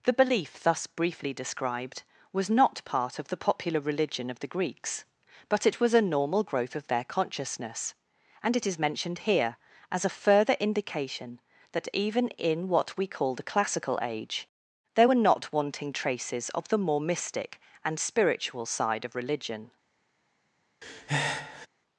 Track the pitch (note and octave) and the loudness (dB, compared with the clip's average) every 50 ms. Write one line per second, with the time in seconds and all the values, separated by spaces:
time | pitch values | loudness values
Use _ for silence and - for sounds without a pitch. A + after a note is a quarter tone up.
0 | _ B3 A#3+ B3 C4 C4 C4 G#3 D3+ - - - - E3 D#3+ - - - _ - | _ 2 6 6 6 6 4 0 0 -4 -12 0 2 2 2 2 -4 -10 _ -2
1 | E3 F3+ E3 - - C#3 C3 - B2+ - - - C#3 B2+ B2 A#2+ B2+ B2+ - - | -2 -2 -2 -4 -6 -6 -4 -4 -8 -8 -6 -4 -4 -2 -2 -4 -6 -8 -12 -16
2 | - _ _ _ _ _ - F#3+ F#3+ F3+ A3 A#3+ C4+ - - - _ - - C3 | -18 _ _ _ _ _ -4 -4 0 2 6 6 6 4 4 -6 _ -2 0 0
3 | B2 B2+ - - D3 - F3+ - - G3+ - - - F3 D#3+ D3+ C#3 D3 D3 D3 | 0 0 -4 -8 -6 -6 -8 0 0 0 0 0 -2 0 0 0 0 0 0 0
4 | D#3 C#3+ - - A#2+ B2 B2 - - C3 - F3+ F#3 C3+ - _ - - - - | -2 -2 -2 -6 -6 -6 -6 -6 -8 -6 -2 -2 -2 -2 -4 _ -10 -8 -8 -8
5 | - _ _ _ _ _ - - - _ G#3 G#3 - C#4 - - A#3+ A#3 A3+ A#3 | -12 _ _ _ _ _ -20 -20 -2 _ -2 2 2 2 2 4 2 4 6 4
6 | G#3+ F#3 D#3 C#3+ C#3+ D3 E3+ G#3 G#3 - - B2+ A#2+ B2+ - D3+ C#3+ - B2 A#2+ | 4 4 2 2 2 2 2 0 0 0 0 -2 -2 -2 -6 -10 -4 -2 -2 -2
7 | B2+ - - - F#3 - - - C3+ - - - B2+ A2 A2 - - - - _ | -2 -2 -2 -2 -2 -2 -4 -6 -6 -6 -6 -8 -8 -8 -6 -8 -10 -10 -10 _
8 | _ _ _ _ _ _ _ - - A3 A#3+ B3 - G3+ F3+ D#3+ D#3 D3 D3+ - | _ _ _ _ _ _ _ -6 -4 -2 -2 0 -2 -2 -2 0 -2 -2 -2 -4
9 | - F3 F3 F3 - A3+ G3+ D#3 A#2 A#2 A#2+ _ _ _ - - - _ - F3+ | -6 -6 -6 -4 0 2 2 4 2 0 -2 _ _ _ -20 -20 -8 _ -4 0
10 | - F#3 - - - G#3 G3+ G3+ G#3+ - - - - G#3 G#3 G#3 G3+ - - D#3+ | 0 -2 -2 2 4 6 6 8 6 4 2 2 0 0 0 0 -2 -2 -4 -4
11 | C#3 C3 - - C3 A#2+ A#2+ A#2+ _ _ _ _ - _ - E3+ - - - - | -4 -4 -6 -10 -10 -12 -12 -14 _ _ _ _ -20 _ -6 -6 -6 -2 -2 0
12 | G3+ G#3+ G#3 B3 B3 - - - - E3 D#3+ E3 F3+ F#3+ F3 D#3 - - - - | 0 2 2 0 0 0 -4 -2 0 0 0 0 0 2 2 2 2 0 -2 -4
13 | G3 F#3+ - - D3 C3 B2+ A#2 - - - G3+ G#3 - - E3 - - B2 - | -4 -4 0 -2 0 0 0 -4 -8 0 0 0 0 2 -2 -4 -2 -2 -2 -2
14 | - A#2+ A2+ A2 A2+ - - - - _ _ _ _ _ _ _ _ _ _ - | -2 -4 -4 -6 -6 -6 -8 -10 -10 _ _ _ _ _ _ _ _ _ _ 6
15 | A#3 B3 C4 B3 A3 F#3 - - - - - D3+ D3 C#3+ C#3 - C#3+ D3 C#3 - | 6 8 8 6 6 6 6 4 2 -2 -2 0 0 0 -4 -6 -6 -6 -6 -2
16 | - D3 B2+ A#2+ - - B2+ B2 A#2 - - - - - A3+ G#3+ G3 E3 D3 D3 | -2 -2 -2 -2 -4 -6 -6 -6 -6 -4 -6 -6 -2 0 0 0 2 2 0 0
17 | D3+ E3 F3 - - - - A2+ - - - _ _ - - - _ D#3+ D#3+ D#3 | 0 0 -2 -2 -4 -6 -6 -6 -6 -8 -12 _ _ -20 -20 -8 _ -6 -4 -4
18 | - - _ A#3 G#3 E3 A#2+ - - - - B2 A#2 - - - B2+ A2+ A2 A2+ | -6 -2 _ 4 4 4 2 0 -4 -8 -6 -8 -8 -6 -2 -2 0 0 0 -2
19 | A#2 A#2+ - B2 A#2+ C3 D3+ C#3 - - A2+ G#2+ G#2+ - _ _ _ _ _ _ | -4 -6 -6 -6 -4 -4 -4 -4 -4 -8 -8 -8 -10 -16 _ _ _ _ _ _
20 | _ _ _ _ _ _ _ _ _ _ _ _ _ _ _ _ - - - - | _ _ _ _ _ _ _ _ _ _ _ _ _ _ _ _ -20 -18 -18 -18
21 | - - D3 D#3 D3 D3 - - - - - - - _ _ _ _ _ _ | -6 -2 -2 0 0 -2 -4 -6 -10 -14 -16 -18 -20 _ _ _ _ _ _